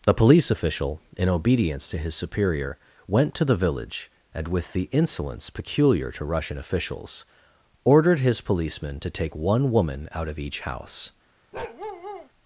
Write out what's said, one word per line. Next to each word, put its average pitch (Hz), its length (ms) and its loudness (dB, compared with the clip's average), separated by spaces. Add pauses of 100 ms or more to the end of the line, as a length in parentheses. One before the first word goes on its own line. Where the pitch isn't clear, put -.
The 101 120 4
police 135 340 6
official, 76 500 -2 (160)
in 92 140 2
obedience 87 600 0
to 90 100 -4
his 80 160 -4
superior, 82 640 -2 (280)
went 131 280 2
to 160 100 0
the 131 100 4
village 73 560 -4 (220)
and 78 140 -6
with 85 260 -4
the 92 180 -2
insolence 80 600 -2
peculiar 92 640 0
to - 120 -8
Russian 78 320 -4
officials - 680 -6 (580)
ordered 156 360 6
his 127 220 2
policemen 76 580 -2
to 78 100 -6
take 78 260 -6
one 110 360 2
woman 80 420 0
out 80 140 -6
of 78 100 -8
each 71 240 -8
house. - 520 -10 (1300)